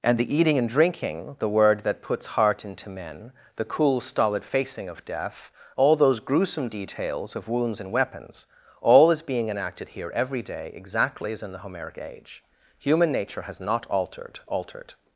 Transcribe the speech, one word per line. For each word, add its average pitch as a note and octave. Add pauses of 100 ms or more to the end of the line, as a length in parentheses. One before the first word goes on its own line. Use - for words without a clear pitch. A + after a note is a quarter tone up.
And A#2
the B2+
eating D#3
and A#2+
drinking, A#2+
the A2
'word G#2+
that G#2
puts -
heart G#2
into G2
men,' F#2 (240)
the A2+
cool C#3
stolid G#2+
facing C3
of E2+
death, F2 (260)
all C#3+
those C3+
gruesome D3
details F#2+
of G#2+
wounds A#2
and F#2+
weapons, A#2 (340)
all C#3
is D#3
being A#2+
enacted F#2+
here F2
every B2+
day E2
exactly G#2+
as A2
in G2
the F#2
Homeric F2+
age. - (360)
Human D#3+
nature G2+
has F#2+
not G#2+
altered -
altered. - (200)